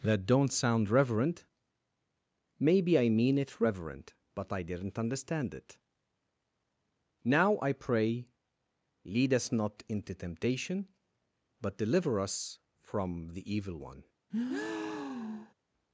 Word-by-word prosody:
That 105 -3 +2
don't 130 +4 +5
sound 115 -6 +3
reverent, 130 +6 +3 1.1
maybe. 175 +3 +6
I 120 - +4
mean 120 +5 +4
it 140 -1 -3
reverent, 85 -11 -2 0.2
but - - -8
I 95 -3 -3
didn't 90 +4 -7
understand 135 - -2
it. - - -15 1.5
Now 180 - +5
I 140 0 +1
pray:' 120 -3 0 0.8
Lead 130 +3 +2
us 120 -2 +2
not 105 -3 -2
into 100 -3 -6
temptation, 125 - -3 0.7
but - - -5
deliver 155 - +2
us 100 0 -3 0.2
from 85 -4 -5
the 95 +1 -10
evil 100 -4 -4
one. 70 - -15
115 Hz, 110 wpm, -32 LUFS, 100-135 Hz, 1.5 s, maybe